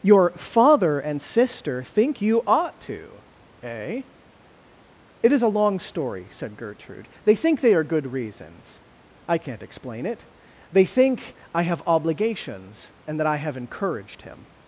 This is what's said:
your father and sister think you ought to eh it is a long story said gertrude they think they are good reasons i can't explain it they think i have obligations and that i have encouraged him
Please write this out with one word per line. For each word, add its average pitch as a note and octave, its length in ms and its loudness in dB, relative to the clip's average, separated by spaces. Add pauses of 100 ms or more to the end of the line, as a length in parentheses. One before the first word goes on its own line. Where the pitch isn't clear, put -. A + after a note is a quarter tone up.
your F#3+ 320 6
father A3+ 640 2
and D3 220 -6
sister D3+ 600 -2
think A#3+ 400 0
you A3 260 2
ought C#4+ 360 0
to F#2+ 400 -14 (400)
eh A#2+ 400 -8 (1200)
it B3 100 6
is B3 100 4
a A3+ 60 4
long G#3 300 0
story G#2+ 520 -6
said G#2+ 260 -12
gertrude G#2 520 -14 (160)
they G#3+ 100 6
think D#4+ 260 2
they A3+ 140 6
are D#3+ 80 4
good C#3 300 -2
reasons G#2 680 -10 (460)
i E3 120 0
can't A2+ 240 -10
explain A#2+ 420 -12
it A3 220 -8 (440)
they F#3+ 140 6
think B3+ 500 0 (200)
i E3+ 80 0
have E3+ 240 -2
obligations D3+ 1040 -4 (140)
and D3+ 120 -6
that D#3 80 0
i D3+ 100 0
have C#3+ 200 -6
encouraged B2 680 -8
him - 240 -18 (220)